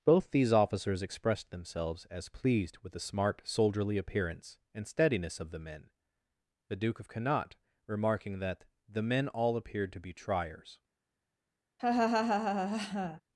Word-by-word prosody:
Both 170 +5 +7
these 130 -6 +5
officers 100 -3 +4
expressed 110 +2 -2
themselves 85 -1 -6
as 90 -4 -10
pleased 110 -4 0
with - - -15
the - - -8
smart 100 0 -1
soldierly 105 -2 +2
appearance 95 -3 -3 0.2
and 105 0 -8
steadiness 115 - +2
of 80 - -9
the 80 - -9
men, 75 -2 -14 0.8
the - - -3
Duke 110 +3 -1
of - - -13
Connaught 135 +6 -1 0.3
remarking 105 -2 -1
that 95 -1 -5 0.2
"the 110 +1 -2
men 130 +4 +2
all 115 -2 +1
appeared 100 -4 -4
to 95 - -11
be 90 +1 -12
triers." 85 - -4
105 Hz, 135 wpm, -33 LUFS, 90-115 Hz, 0.8 s, Both